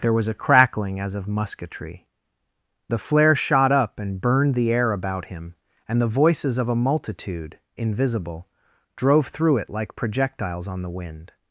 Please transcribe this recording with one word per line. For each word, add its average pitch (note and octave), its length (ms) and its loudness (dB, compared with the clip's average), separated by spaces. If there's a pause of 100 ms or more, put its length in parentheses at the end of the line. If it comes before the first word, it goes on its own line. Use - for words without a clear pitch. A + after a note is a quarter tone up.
There A#2 100 2
was A2+ 160 2
a A2 60 -2
crackling A2 640 4
as G2 140 -4
of G2 140 -6
musketry. F2+ 800 -6 (840)
The A#2 80 0
flare D3+ 380 4
shot C3+ 360 2
up C3+ 280 0
and G2 200 -4
burned C3 360 2
the A#2 160 2
air A#2+ 200 2
about F#2+ 340 -4
him, E2+ 280 -10 (340)
and A#2 140 2
the A#2+ 60 2
voices C3+ 500 2
of B2 100 -2
a A#2+ 80 0
multitude, A2 840 -4 (180)
invisible, G#2+ 720 -4 (480)
drove C#3 300 4
through D#3 320 0
it - 100 -6
like G#2+ 260 -6
projectiles G#2 720 -4
on F#2 160 -6
the F2+ 80 -6
wind. E2 400 -10 (200)